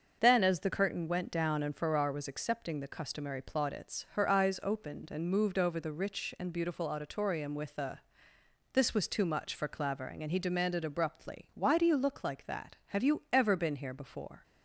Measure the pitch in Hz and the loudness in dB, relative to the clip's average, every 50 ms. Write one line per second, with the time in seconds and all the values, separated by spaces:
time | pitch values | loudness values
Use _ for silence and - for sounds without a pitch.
0 | _ _ _ _ - 240 254 233 190 190 185 - - 190 - - 196 185 - 180 | _ _ _ _ 6 8 8 8 6 4 4 4 0 -2 2 2 2 2 2 -2
1 | 165 156 175 180 185 - - 165 160 156 151 151 147 147 147 - 170 160 156 151 | -2 0 0 -2 -2 -2 0 0 2 2 2 2 0 -2 -2 -2 0 2 2 2
2 | 147 143 139 143 139 - 135 - - - 233 - _ 170 156 147 139 139 - - | 2 0 -2 -4 -6 -6 -8 -4 -2 -2 -2 -2 _ -4 -4 -4 -4 -6 -6 -8
3 | 147 - - - 143 143 139 131 - - - 151 147 143 - - - - - - | -8 -6 -6 -6 -6 -4 -6 -6 -8 -4 -2 -2 -2 -2 -4 -6 -10 -10 -10 -10
4 | - - - 208 202 202 196 196 190 190 190 - - - 220 214 - 147 147 - | -10 -4 -2 0 2 4 4 4 4 2 0 -2 -2 -4 -4 -2 -4 -10 -10 -10
5 | - - - 151 170 175 190 208 214 202 180 190 180 175 160 165 156 156 151 156 | -10 -6 -4 -4 -2 2 2 2 2 2 2 2 0 2 0 -2 -4 -4 -4 -4
6 | 190 202 - - - - - - 180 180 160 170 170 170 170 - 170 147 151 151 | -4 -4 -4 -6 -8 -8 -8 -6 -6 -4 -2 -2 -2 -2 -2 -4 -4 -2 -2 -4
7 | 151 - - - 208 202 175 156 147 143 147 147 151 143 - - 139 131 - - | -6 -6 -4 -2 0 0 0 -2 -2 -4 -4 -4 -6 -6 -4 -6 -6 -6 -6 -10
8 | _ _ _ - - - - _ _ _ _ _ _ _ - 262 247 - - 220 | _ _ _ -20 -20 -20 -20 _ _ _ _ _ _ _ 2 2 2 4 0 -2
9 | - - - - 196 170 156 - - - - - 151 143 - - 151 143 139 131 | -2 0 0 0 0 0 0 -2 -4 -6 -6 -6 -6 -6 -4 -2 -2 -2 -2 -4
10 | 131 131 - 160 156 151 170 185 170 180 180 180 180 180 175 175 160 156 143 175 | -6 -8 -6 -6 -4 -2 -2 0 0 0 0 2 0 0 0 0 -2 -2 0 0
11 | 165 147 - - - - - - - _ _ - 175 226 302 339 339 339 320 269 | -2 -2 -2 -8 -12 -12 -10 -12 -14 _ _ 0 2 2 4 4 4 4 4 4
12 | 254 277 269 - - 151 139 - - - - - - - - _ _ _ - 202 | 2 0 -2 -2 -4 -4 -4 -4 -8 -8 -8 -8 -8 -12 -18 _ _ _ -2 2
13 | 226 277 302 - _ _ - 262 240 214 196 175 170 156 147 127 147 131 131 131 | 2 2 2 0 _ _ 4 4 6 6 4 2 2 0 0 -2 -4 -8 -8 -8
14 | 135 - - 147 143 - - - - _ _ _ | -12 -10 -8 -10 -8 -10 -12 -16 -20 _ _ _